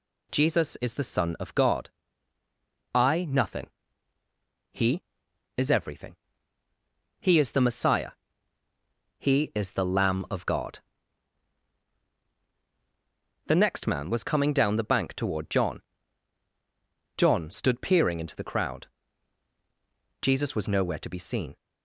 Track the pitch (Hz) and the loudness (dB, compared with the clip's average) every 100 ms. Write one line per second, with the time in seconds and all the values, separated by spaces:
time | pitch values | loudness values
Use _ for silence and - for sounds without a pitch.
0 | _ _ _ - 156 170 156 - 123 - | _ _ _ 0 2 2 0 0 0 2
1 | 135 - 85 - 90 - 131 71 - _ | 2 2 0 -2 -4 0 0 0 -6 _
2 | _ _ _ _ _ _ _ _ _ 123 | _ _ _ _ _ _ _ _ _ 0
3 | 127 170 170 131 - - 65 _ _ _ | 2 0 0 0 0 -6 -10 _ _ _
4 | _ _ _ _ _ _ _ - 117 160 | _ _ _ _ _ _ _ -2 0 0
5 | _ _ _ _ _ - 131 117 76 73 | _ _ _ _ _ -2 2 2 0 -10
6 | - - _ _ _ _ _ _ _ _ | -14 -16 _ _ _ _ _ _ _ _
7 | _ _ - 165 135 139 123 - 151 107 | _ _ 2 4 4 2 2 4 2 2
8 | 64 - _ _ _ _ _ _ _ _ | -2 -14 _ _ _ _ _ _ _ _
9 | _ _ 135 135 156 107 98 - 92 95 | _ _ 0 0 0 -2 -2 -2 0 2
10 | 95 92 87 95 - 78 58 - _ _ | 2 0 -4 -6 -2 -2 -4 -12 _ _
11 | _ _ _ _ _ _ _ _ _ _ | _ _ _ _ _ _ _ _ _ _
12 | _ _ _ _ _ _ _ _ _ _ | _ _ _ _ _ _ _ _ _ _
13 | _ _ _ _ - 165 202 - - 76 | _ _ _ _ 0 2 2 0 -2 -4
14 | 76 117 - 147 143 139 107 107 110 123 | -2 -2 0 0 0 2 2 0 0 -2
15 | 87 - 110 78 80 127 104 64 _ _ | -2 -6 -4 -4 -2 -2 -2 -6 _ _
16 | _ _ _ _ _ _ _ _ _ _ | _ _ _ _ _ _ _ _ _ _
17 | _ - 165 107 80 - 131 120 - 180 | _ 0 2 2 0 0 0 -2 0 2
18 | 104 82 82 - - 110 78 64 - _ | 2 -2 -6 -8 -6 -4 -4 -6 -16 _
19 | _ _ _ _ _ _ _ _ _ _ | _ _ _ _ _ _ _ _ _ _
20 | _ _ - 131 143 110 104 101 90 78 | _ _ 0 0 0 0 0 0 0 -4
21 | 87 90 - 120 76 - _ _ | -6 -4 -2 -2 -6 -12 _ _